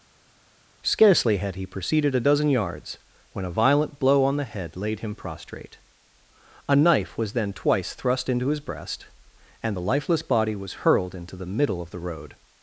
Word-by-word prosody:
Scarcely 170 - +6
had 95 -1 -4
he 95 0 -6
proceeded 135 +11 0
a 125 - +2
dozen 145 +3 +3
yards; 110 -11 -2 0.3
when 95 - -6
a 90 - -4
violent 140 - +2
blow 135 0 +5
on 135 +1 +2
the 145 -1 -1
head 95 - -8
laid 105 +3 -4
him 105 -1 -6
prostrate; 85 -5 -11 0.9
a 140 - +4
knife 150 -2 +3
was 110 -2 -2
then 110 -5 -1
twice 95 -2 0
thrust 130 0 -1
into 125 +1 0
his 150 +1 0
breast, 140 - -7 0.6
and 110 -4 -2
the 90 - -5
lifeless 145 - 0
body 110 -3 +1
was 95 -1 -9
hurled 90 0 +3
into 90 +2 -11
the 95 -1 -9
middle 100 -2 -1
of 85 0 -10
the 90 - -9
road. 85 -2 -8
110 Hz, 180 wpm, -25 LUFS, 95-140 Hz, 0.9 s, Scarcely